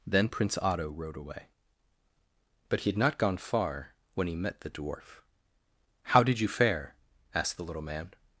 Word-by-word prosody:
Then 100 +3 +4
Prince 105 -3 0
Otto 85 -5 0
rode 80 0 -9
away. 75 0 -12 1.2
But - - +1
he - - +1
had 100 - -2
not 140 +6 +4
gone 100 -4 +2
far - - -2 0.2
when 95 -2 0
he 85 - -4
met 85 - -4
the - - -8
Dwarf. 75 -1 -9 0.8
"How 125 - +8
did 125 -2 +2
you 110 - +3
fare?" 100 - +2 0.4
asked - - 0
the 90 - -7
Little 85 -2 -7
Man. 75 +4 -8
90 Hz, 170 wpm, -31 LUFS, 80-105 Hz, 1.2 s, How